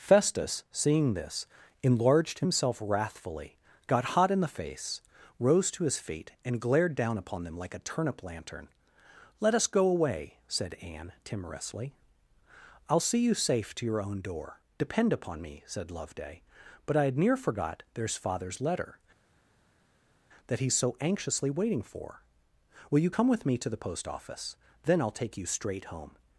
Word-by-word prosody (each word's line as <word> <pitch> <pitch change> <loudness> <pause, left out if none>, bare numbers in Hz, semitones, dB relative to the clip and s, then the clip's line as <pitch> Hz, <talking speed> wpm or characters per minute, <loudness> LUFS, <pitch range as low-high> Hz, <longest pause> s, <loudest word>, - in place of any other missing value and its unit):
Festus, 205 +1 +5
seeing 145 -4 +4
this, 85 - -5 0.4
enlarged 130 +6 +5
himself 150 -10 +2
wrathfully, 105 +1 -4 0.3
got 125 +2 +2
hot 185 +2 +6
in 195 -1 +3
the 175 - +1
face, 140 - -7 0.4
rose 155 +10 +5
to 180 - -4
his 140 -5 +2
feet, 80 0 -10
and 125 -2 -2
glared 145 +8 +3
down 115 -3 0
upon 90 -1 -8
them 85 -1 -10
like 90 +1 -9
a - - -14
turnip 155 -10 -3
lantern. 85 -4 -12 0.7
'Let 215 +1 +4
us 235 - +5
go 190 -2 +4
away,' 165 -8 0
said - - -2
Anne 85 +2 -13
timorously. 105 - -8 1.0
'I'll 160 +3 +6
see 235 +8 +3
you 240 -3 +4
safe 115 - +1
to 120 - -5
your 110 -2 0
own 100 -1 -6
door, 95 -2 -9 0.2
depend 225 0 +2
upon 85 -3 -6
me,' 75 -3 -13
said - - -7
Loveday. - - -11 0.5
'But 150 - +2
I 145 - +6
had 135 -1 0
near 230 +11 +5
forgot 255 - -3
there's 115 -2 -2
father's 90 0 -5
letter, 165 +7 -3 1.5
that - - -2
he's 125 -3 +4
so 125 -2 +2
anxiously 170 -4 0
waiting 205 +7 0
for! - - -14 0.7
Will 145 - +6
you 175 +4 +3
come 225 +7 +3
with 230 - +2
me 125 -2 +3
to - - -3
the - - -5
post - - -6
office? - - -8 0.3
Then 170 +1 +4
I'll 105 -1 -1
take 120 -5 -6
you 95 -3 -8
straight 95 0 -3
home.' 80 -4 -13
130 Hz, 165 wpm, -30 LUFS, -, 1.5 s, hot